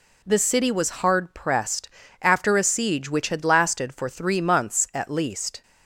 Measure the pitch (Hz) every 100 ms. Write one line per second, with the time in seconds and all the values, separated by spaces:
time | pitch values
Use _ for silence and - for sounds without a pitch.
0 | _ _ - 214 - 254 254 190 165 -
1 | 185 185 175 - 160 127 107 - - -
2 | - _ 185 180 214 202 190 - 226 143
3 | 135 151 - 165 160 165 170 - 127 -
4 | 131 - 175 190 170 175 113 - - 139
5 | - 151 147 98 - - _ _